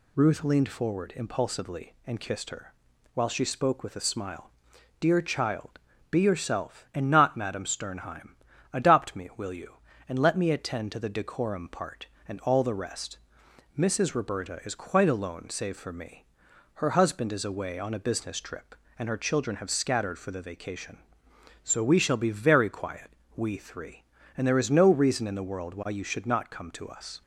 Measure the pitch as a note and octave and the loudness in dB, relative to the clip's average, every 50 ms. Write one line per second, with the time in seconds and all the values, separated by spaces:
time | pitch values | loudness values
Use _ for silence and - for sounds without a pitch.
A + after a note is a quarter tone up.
0 | _ _ _ C3+ C#3+ D#3 D3 - - C#3+ C#3+ C#3+ C#3 - - - A#2+ A2+ G2+ F#2+ | _ _ _ 4 6 6 4 2 0 2 2 2 2 2 -2 -4 -4 -4 -4 -6
1 | F2 - - C3+ A#2 G#2 - - B2 A2+ - - F2 - F2 D#2+ - - _ _ | -8 -10 -8 -10 -10 -4 -2 -2 -2 -2 -2 -8 -8 -8 -10 -10 -12 -14 _ _
2 | _ - A#2+ A2 - - A2 - - - - - - - _ _ _ _ _ _ | _ -8 -8 -8 -4 -6 -6 -6 -6 -12 -12 -14 -14 -20 _ _ _ _ _ _
3 | _ _ _ B2+ A#2+ A2+ - - C3 - - - C#3 C3+ B2+ - - G#2 - G2+ | _ _ _ -2 -2 -2 0 -2 -2 -4 -2 -2 0 -2 0 -2 -6 -12 -10 -6
4 | - - - A#2 G2+ F#2+ E2+ - - - _ _ _ _ - - _ _ _ _ | -6 -4 -4 -4 -6 -8 -10 -12 -16 -20 _ _ _ _ -20 -20 _ _ _ _
5 | - D#3+ E3+ F3 E3 - - - B2 G#2+ G2 E2+ - - _ - _ _ _ _ | 2 2 2 2 2 0 -2 0 0 -2 -2 -4 -8 -16 _ -20 _ _ _ _
6 | _ _ - E3 F#3+ - - - - - A#2+ G2 F2 - - - - _ - D3 | _ _ 2 4 4 4 4 2 0 -2 -2 -2 -2 -6 -14 -20 -20 _ -4 -2
7 | C3+ C3+ D3+ D#3 D3 - - A#2+ G#2 G2 F#2+ G2 F#2+ - - - A2+ G2+ F#2 F2+ | 0 6 8 6 6 6 4 -4 -4 -4 -4 -6 -4 -6 -6 -4 -6 -8 -8 -8
8 | - E2+ E2 E2 - - _ _ _ _ - - - _ - C3 B2 F3 E3 D3+ | -10 -12 -14 -14 -16 -20 _ _ _ _ -20 -20 -20 _ -6 4 8 8 8 8
9 | - - - G2 F2+ F2+ - - G#2 F#2+ F#2 F2 E2 - - _ _ - - - | 6 -2 -12 -12 -12 -12 -10 -8 -8 -8 -8 -10 -12 -14 -18 _ _ -20 -20 -20
10 | - - C3 C3 C#3 E3 - F#3+ F3 E3 D3+ C#3 - - - A#2 A2 G#2 - A#2+ | -10 -6 0 4 4 4 4 4 2 2 2 0 -2 -6 -4 -4 -4 -4 -6 -6
11 | A2 G#2+ G2+ G#2+ G2+ - - - B2 A2 G2+ F2+ F2 E2 - - E2+ - - _ | -6 -4 -4 -4 -6 -4 -4 -4 -4 -2 -4 -6 -8 -12 -8 -8 -10 -10 -10 _
12 | - _ _ _ - - G#2+ F#2+ - B2+ B2+ C3+ B2+ B2 G#2+ F#2+ F2+ F2 - - | -20 _ _ _ -14 -12 -12 -4 0 2 4 4 4 2 -2 -4 -6 -8 -10 -12
13 | - - - - _ _ _ _ _ - - - _ _ _ C#3 E3 F#3+ - - | -12 -12 -14 -18 _ _ _ _ _ -20 -20 -20 _ _ _ 0 0 0 2 0
14 | G3 D3 - B2 G#2+ - G2+ F#2+ F2+ F#2 F2+ - - G#2 - - - - - F#3+ | 0 0 0 -4 -4 -2 -4 -6 -6 -6 -10 -10 -10 -12 -12 -12 -10 2 4 4
15 | G3+ E3 B2 G#2 G2 F#2 E2+ E2+ E2 - - - A2+ G2 F#2 - - F#2+ F2 F2 | 4 4 4 0 -2 -6 -6 -10 -12 -10 -8 -6 -6 -6 -6 -8 -10 -12 -10 -10
16 | E2 - - - _ _ _ _ _ _ _ - _ _ _ - D3+ D3 - F3 | -12 -14 -18 -20 _ _ _ _ _ _ _ -20 _ _ _ -2 -2 2 4 4
17 | F#3+ D#3 - - B2 G#2 G#2 G2 F#2 G#2 F#2+ G2 G2 F#2 F2 F2+ G2 G#2+ A2 G#2 | 4 4 2 -4 -4 -4 -4 -6 -6 -6 -4 -4 -6 -6 -6 -6 -6 -6 -6 -4
18 | - B2 A2+ - - - E2+ - - - - - - _ - _ _ _ _ - | -2 -2 -2 -2 -6 -8 -10 -10 -10 -10 -12 -14 -14 _ -20 _ _ _ _ -8
19 | A#2+ A2+ A2+ G#2 - - D#3 D3+ C3 A#2+ G#2 - G#2 F#2+ - - - - B2+ A#2 | -6 -6 -4 -4 -4 -2 -2 -2 -2 -2 -8 -8 -6 -6 -4 -4 -2 0 0 0
20 | G#2+ F#2 E2+ - - G#2 F#2 F#2 F2 F2+ E2+ _ - G2+ F#2 - - - - - | 0 -2 -6 -8 -10 -10 -10 -10 -10 -12 -14 _ -10 -10 -10 -10 -12 -16 -18 -20
21 | _ _ _ _ _ _ _ _ - - - _ _ - - A#2 A2+ A#2+ E3+ F#3 | _ _ _ _ _ _ _ _ -20 -20 -20 _ _ 0 0 2 6 6 6 6
22 | - - C3+ A2 A#2 A2+ G#2+ G#2 A2 D#3 D#3 C3+ A2+ F#2+ - - - - - - | 6 4 2 2 2 -2 -2 2 6 6 6 6 6 2 -2 -6 -8 -8 -8 -12
23 | - - - _ _ _ - - A2+ A2 G2+ F#2 - - - F2+ E2 F#2+ - - | -18 -20 -20 _ _ _ -6 -4 -2 -2 -2 -6 -8 -14 -14 -14 -14 -14 -16 -20
24 | _ _ _ _ - - _ - C3 B2+ C3 C3 A#2 G#2 C#3 D#3+ F#3 G3 E3+ C3+ | _ _ _ _ -20 -14 _ -2 0 2 2 2 4 4 6 8 10 8 8 8
25 | C#3+ C3+ B2 - A2+ G#2 G2 G2 F#2+ F#2 G2 F#2 F2 E2+ F2 G2 G2+ G#2 G#2 G2+ | 6 4 4 2 -2 -4 -4 -4 -4 -4 -6 -6 -6 -8 -8 -6 -4 -4 -4 -4
26 | F#2+ - - A#2 F#2+ A#2 B2 A2 - - - - F2 E2+ - - - - - - | -6 -6 -6 -6 -2 0 -2 -2 -2 -6 -14 -12 -12 -12 -12 -12 -12 -12 -12 -14
27 | - - - - _ | -14 -14 -14 -14 _